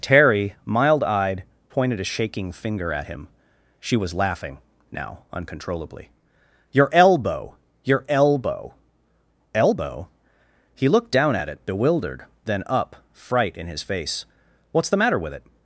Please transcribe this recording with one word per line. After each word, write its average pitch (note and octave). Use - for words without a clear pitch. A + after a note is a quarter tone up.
Terry, A#2
mild C#3
eyed, F#2+
pointed B2+
a F#2
shaking G2+
finger F#2
at D2
him. D2+
She -
was F#2+
laughing, F2+
now, B1+
uncontrollably. E2+
"Your C#3
elbow! C#3+
Your C3
elbow!" C#3+
"Elbow?" F2+
He C3+
looked A3+
down C#3
at D2+
it, D2
bewildered, G2+
then G2+
up, -
fright A#2
in F2
his D#2+
face. F2
"What's D#3+
the G3+
matter G3+
with D#2
it?" C2+